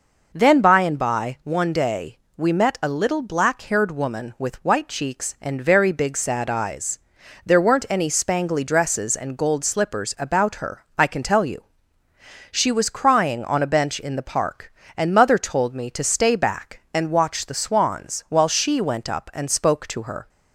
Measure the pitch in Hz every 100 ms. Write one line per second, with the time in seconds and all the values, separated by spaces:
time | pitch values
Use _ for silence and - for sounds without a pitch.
0 | _ _ _ 165 247 302 185 190 180 147
1 | 123 113 117 131 - 165 175 160 127 104
2 | 85 - _ - 165 170 240 - 147 143
3 | 226 311 233 165 208 254 - 214 208 143
4 | 139 110 123 - 131 - 165 233 - -
5 | 139 127 - - 143 135 131 190 196 151
6 | 143 139 - 120 120 117 101 69 - -
7 | _ _ - - - 175 190 269 - 190
8 | 160 - - 180 175 156 139 160 170 -
9 | 107 - 135 131 151 151 - 208 208 104
10 | 101 - 139 175 214 - - - _ -
11 | 151 147 127 208 156 - _ _ _ _
12 | _ _ - - - - 254 226 214 -
13 | 269 254 165 120 - 143 139 151 143 -
14 | 143 135 - 143 95 - - _ - -
15 | 165 196 254 233 - 143 123 131 120 -
16 | 139 - 233 226 127 92 - - _ 165
17 | 160 165 160 - - - - 220 151 90
18 | - - _ 160 156 - - 294 165 113
19 | - 85 - - 143 - 165 151 - 123
20 | 110 - - _ _